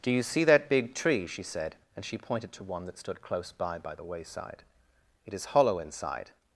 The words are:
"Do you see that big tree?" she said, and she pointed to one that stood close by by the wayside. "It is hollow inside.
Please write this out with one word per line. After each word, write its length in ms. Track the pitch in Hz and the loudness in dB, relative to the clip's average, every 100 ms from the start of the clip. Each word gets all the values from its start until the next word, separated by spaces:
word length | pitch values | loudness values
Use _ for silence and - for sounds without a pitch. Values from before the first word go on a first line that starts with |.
"Do 80 | 127 | 2
you 140 | 123 | 0
see 200 | 123 156 | 0 2
that 240 | 160 143 147 | 8 8 8
big 260 | 135 117 | 2 2
tree?" 320 | - 170 123 85 | 0 2 2 0
she 160 | - | -8
said, 320 | 92 87 80 - _ | -8 -6 -6 -8 _
and 80 | - | -12
she 140 | 101 110 | -10 -10
pointed 340 | - 117 113 | -4 -6 -6
to 100 | - | -14
one 220 | 98 90 90 | -8 -8 -8
that 100 | - | -10
stood 240 | - 90 | -10 -10
close 300 | - 92 90 | -4 -4 -4
by 260 | - 90 85 | -6 -6 -4
by 160 | 80 | -10
the 100 | 76 | -12
wayside. 600 | 85 85 82 - - - _ _ _ _ _ _ - | -10 -10 -10 -12 -12 -16 _ _ _ _ _ _ -12
"It 60 | |
is 200 | 98 - | -10 4
hollow 240 | 143 127 90 | 6 6 2
inside. 540 | 78 - 78 62 - _ _ | -4 -8 -6 -6 -10 _ _